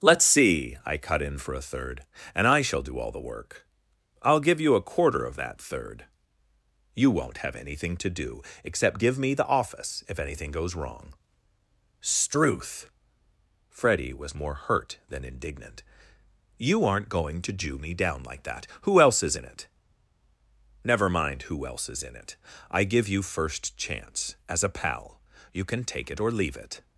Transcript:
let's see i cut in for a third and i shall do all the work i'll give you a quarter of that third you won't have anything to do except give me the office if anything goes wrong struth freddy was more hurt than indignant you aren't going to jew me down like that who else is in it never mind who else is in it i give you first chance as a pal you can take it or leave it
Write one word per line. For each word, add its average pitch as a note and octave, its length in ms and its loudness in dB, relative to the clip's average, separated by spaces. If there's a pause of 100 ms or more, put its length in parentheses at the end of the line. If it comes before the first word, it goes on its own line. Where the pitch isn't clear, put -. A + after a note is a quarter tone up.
let's E3 240 8
see E2 580 6
i D2+ 140 -4
cut D2+ 240 -2
in C#2+ 160 -4
for C2+ 160 -8
a C2 80 -8
third B1+ 440 -10 (280)
and G2+ 140 2
i C#3+ 160 4
shall C#2+ 180 -2
do B1+ 160 -8
all A#1 140 -6
the A#1+ 160 -10
work A1+ 400 -14 (560)
i'll D3+ 160 6
give D#3 200 4
you D3+ 160 6
a G2 60 4
quarter F#2+ 440 2
of B1+ 100 -8
that A#1+ 260 -8
third A1 440 -10 (920)
you B2+ 160 4
won't B1 340 -4
have C2 100 -6
anything C#2+ 420 -6
to G2 120 -4
do B1+ 320 -6 (220)
except - 360 0
give B2 200 2
me C3+ 160 0
the C#3+ 100 0
office - 640 -2
if D#2+ 100 -8
anything D2 320 -6
goes E2 260 -4
wrong A#1+ 380 -10 (840)
struth - 920 0 (800)
freddy E2 420 0
was C#2+ 240 -12
more D2 200 -4
hurt - 420 -4 (100)
than C2+ 160 -10
indignant C2 600 -12 (760)
you F#3 260 2
aren't G#2 260 2
going E2 340 -2
to - 100 -4
jew D#2 240 -6
me D#2 160 -8
down E2 300 -2
like A#1+ 200 -14
that - 220 -10 (160)
who G3 180 8
else D3 220 8
is E2 140 0
in - 100 -6
it - 240 -18 (1160)
never G#2 240 4
mind D2+ 340 -2
who C2+ 240 -6
else B1 220 -10
is A#1+ 140 -10
in A#1 120 -14
it - 220 -18 (340)
i F#2+ 140 2
give G#2 240 2
you G2 120 2
first - 540 -4
chance - 600 -8 (100)
as F2 160 -2
a G2 60 2
pal - 520 -6 (320)
you F#2 120 -4
can A#2+ 180 -4
take - 260 -8
it D2 120 -6
or A2+ 100 2
leave F#2 240 -2
it - 260 -14 (160)